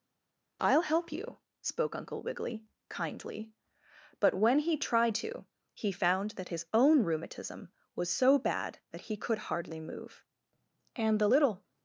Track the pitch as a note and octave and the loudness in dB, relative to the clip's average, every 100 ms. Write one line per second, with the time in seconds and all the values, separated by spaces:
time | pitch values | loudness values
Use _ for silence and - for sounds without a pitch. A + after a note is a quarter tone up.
0 | _ _ _ _ _ _ G3 D#4 F4 D#4+ | _ _ _ _ _ _ 4 4 4 0
1 | E4+ - - G#3 _ _ - - D#3 - | 0 -6 -6 -10 _ _ -8 -2 -2 -4
2 | D#3+ D3+ - - F#2 A3 - _ _ - | -6 -6 -6 -4 -6 -6 -12 _ _ -6
3 | E3 - - - A3 _ _ _ _ - | -6 -6 -8 -10 -12 _ _ _ _ -20
4 | - _ G3 F#3 A3 C#4 D#4 D4+ - A#3 | -20 _ 2 4 4 4 2 -2 0 2
5 | A#3 G#3+ - - - _ _ - G#3 F#3 | 2 0 -4 -8 -12 _ _ -4 -4 0
6 | F3+ F#3+ G#3 - F3+ E3 - A3 C#4 D#4 | 0 0 -2 -6 -6 -6 0 4 6 6
7 | F3 D#3 - - - F2+ F3 _ _ - | 4 0 -4 -10 -10 -10 -14 _ _ -6
8 | F3+ - C4 C#4+ G3+ F#2 F#2 - _ E3+ | -4 2 4 4 2 -2 -4 -8 _ -14
9 | - G#3+ - G#3 - E3 F3 D#3+ D#3 - | -8 -8 -4 -4 -2 -6 -6 -10 -8 -10
10 | - - _ _ _ _ _ _ _ - | -12 -16 _ _ _ _ _ _ _ -2
11 | A3 G#3+ G#3 C4 C#4 F3+ _ _ | 0 2 4 4 4 0 _ _